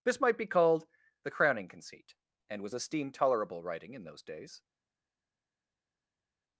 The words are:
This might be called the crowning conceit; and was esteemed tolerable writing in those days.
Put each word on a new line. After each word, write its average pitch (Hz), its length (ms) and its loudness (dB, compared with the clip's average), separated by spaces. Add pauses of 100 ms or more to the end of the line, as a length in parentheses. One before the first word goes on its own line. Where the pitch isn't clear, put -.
This 247 160 2
might 240 180 4
be 220 100 -4
called 165 400 4 (360)
the 139 80 -6
crowning 123 360 2
conceit; - 480 -20 (340)
and 101 140 -8
was 104 120 -6
esteemed 135 400 -4
tolerable 104 480 0
writing 87 320 -8
in 107 120 -16
those 76 160 -16
days. - 400 -14 (2000)